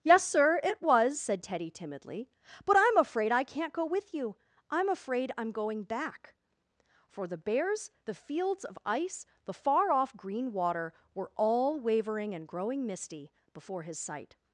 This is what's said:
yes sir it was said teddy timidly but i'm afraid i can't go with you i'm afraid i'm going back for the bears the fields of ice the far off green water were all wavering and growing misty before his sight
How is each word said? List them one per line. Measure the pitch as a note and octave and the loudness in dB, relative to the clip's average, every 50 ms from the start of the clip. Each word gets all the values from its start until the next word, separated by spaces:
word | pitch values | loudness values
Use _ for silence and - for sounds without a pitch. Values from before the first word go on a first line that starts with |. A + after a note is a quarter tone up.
| _ | _
yes | D#4 E4+ - - | 8 8 8 8
sir | - - D#4 C#4+ D#4 E4 E4+ - | 4 4 6 6 6 4 2 0
it | F#4 G#4+ - | -2 -2 0
was | F4+ D#4+ C4 A3+ A3+ C4 D4 D4 | 4 6 6 8 6 4 2 -2
said | - - G#3 F#3 - | -2 -2 -2 -2 -2
teddy | - G3 E3+ E3+ E3 | -6 -6 -6 -6 -8
timidly | - - F#3+ D3+ C#3+ C#3 - - - G3+ B3+ _ _ _ _ - - - - | -8 -10 -10 -10 -10 -10 -10 -10 -8 -8 -10 _ _ _ _ -20 -20 -8 0
but | - G4+ | 4 6
i'm | G4 G4+ A#4+ A4+ | 6 6 6 6
afraid | F#4 C4+ - - A3+ G#3+ A3 | 4 4 4 0 0 0 2
i | A#3+ B3 C#4 | 2 0 0
can't | - - C#4 E4 D#4 | -2 -4 -6 -6 -4
go | - E4 E4 | -4 -4 -2
with | D4+ E4+ G4+ - _ - | -2 -2 -4 -4 _ -6
you | D4+ B3+ A3 G3 _ _ _ _ _ _ _ | -6 -6 -6 -8 _ _ _ _ _ _ _
i'm | D4 E4 G4 G4 | -2 -2 0 0
afraid | F#4 - - - B3+ B3 C4 C4 - | -2 -2 -4 -4 -2 -2 -2 -2 -4
i'm | - A3+ A3+ | -6 -6 -6
going | G3+ A3+ G#3+ G#3+ A3 A3 G3+ | -4 -4 -4 -2 -4 -4 -6
back | - A3+ B3 D#4 C#4 - - - - _ _ _ _ _ _ _ _ _ _ _ _ _ _ _ | -6 -4 -4 -4 -6 -8 -12 -20 -20 _ _ _ _ _ _ _ _ _ _ _ _ _ _ _
for | _ _ G#3 F#3+ | _ _ -8 -6
the | E3+ F3+ | -6 -6
bears | E3 _ G#3+ G#3+ C4 E4 F#4+ G#4+ G#4+ - - _ _ _ | -6 _ -2 0 0 0 0 -2 -4 -6 -14 _ _ _
the | - F#3+ | -12 -12
fields | - _ - C#4+ E4 F#4 F#4+ F#4+ F#4+ - | -10 _ -6 -4 -2 0 -2 -2 -4 -6
of | - F#3+ - _ | -12 -12 -8 _
ice | - G#3+ C4+ E4+ F#4 - - - _ _ _ _ | -2 -2 -2 -2 -4 -8 -12 -16 _ _ _ _
the | - | -12
far | F#3 - _ C#4+ C#4 E4 G4+ F#4+ | -12 -4 _ 2 2 4 4 4
off | D4 C4 C4+ B3+ - | 2 2 2 -2 -6
green | F#3+ - F#3+ G3 A3+ C4 C4 G#3 | -14 -10 -8 -6 -4 -6 -4 -2
water | F#3+ F3 F3 E3+ E3+ E3 D#3+ _ _ _ _ _ | 0 0 0 0 -2 -6 -8 _ _ _ _ _
were | F#3+ F#3 - _ | -10 -10 -8 _
all | - G#3+ A3 A#3 B3 B3+ C#4 D#4 | 0 2 2 4 2 2 0 -2
wavering | D4+ A3+ A3+ A3 A3 G3+ A3 G#3+ G#3+ G#3 G#3 F#3+ | -2 0 0 0 0 0 -2 -4 -4 -4 -6 -6
and | D#3+ D#3+ | -8 -10
growing | D3+ - F3 F#3+ A3+ C4+ C#4 C4 | -8 -6 -6 -4 -4 -4 -4 -4
misty | A3 F#3 F3 - - E3 D3+ C#3+ D#3 _ _ _ _ | -4 -6 -8 -10 -12 -12 -14 -14 -18 _ _ _ _
before | _ D#3 - - F#3+ F3+ | _ -18 -12 -8 -8 -8
his | D#3 F3 D#3+ | -8 -8 -10
sight | - - - D3+ C#3+ A2 _ - _ _ _ | -10 -8 -8 -8 -10 -10 _ -20 _ _ _